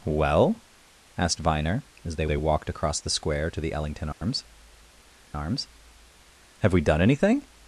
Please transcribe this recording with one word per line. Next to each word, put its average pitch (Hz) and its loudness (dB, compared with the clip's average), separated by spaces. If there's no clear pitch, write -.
"Well?" 78 2
asked 87 -2
Viner 78 0
as 80 -8
they 78 -2
they 76 0
walked 76 0
across - -4
the - -8
square 78 -2
to 80 -8
the 78 -4
Ellington 76 -6
Arms 98 -6
Arms. 76 -6
"Have 95 4
we 90 4
done 78 4
anything?" 196 4